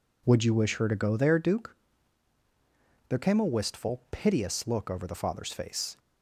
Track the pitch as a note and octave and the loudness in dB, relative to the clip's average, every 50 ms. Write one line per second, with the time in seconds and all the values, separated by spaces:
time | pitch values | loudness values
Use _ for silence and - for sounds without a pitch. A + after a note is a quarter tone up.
0 | _ _ _ _ _ C3 B2 A#2 A2+ A#2 A2 A2+ A2 G#2+ - - A2+ G#2+ A2 G2+ | _ _ _ _ _ 6 6 6 6 2 2 4 2 0 0 -2 -2 -2 0 0
1 | G#2+ G#2 G#2+ G#2 C#3 D3+ D#3+ E3 D#3+ E3+ F#3+ A#3 - - - _ _ _ _ _ | 0 0 2 2 4 4 4 4 4 0 0 0 -4 -10 -20 _ _ _ _ _
2 | _ _ _ _ _ _ _ _ _ _ _ _ _ _ _ _ _ _ _ _ | _ _ _ _ _ _ _ _ _ _ _ _ _ _ _ _ _ _ _ _
3 | _ _ C3 B2+ - F#3+ G3+ G#3+ A3 E3+ A#2+ A2 G2+ - - - - A2 B2+ - | _ _ -4 0 2 2 2 2 2 2 0 0 -2 -2 -6 -6 -6 -6 -6 -6
4 | _ _ - - - G#3+ G3 C3+ G2 E2+ - - - A#2 A#2 G#2+ - - F#2 F2+ | _ _ -12 -2 0 0 0 0 -2 -2 -6 -6 -4 -2 -2 -2 -2 -4 -8 -6
5 | F2+ F2 G2 - - F2+ D#2 - - - - - - - - - - - - _ | -6 -8 -8 -4 -4 -4 -4 -4 -10 -10 -8 -8 -10 -8 -6 -8 -8 -8 -10 _
6 | _ _ _ _ | _ _ _ _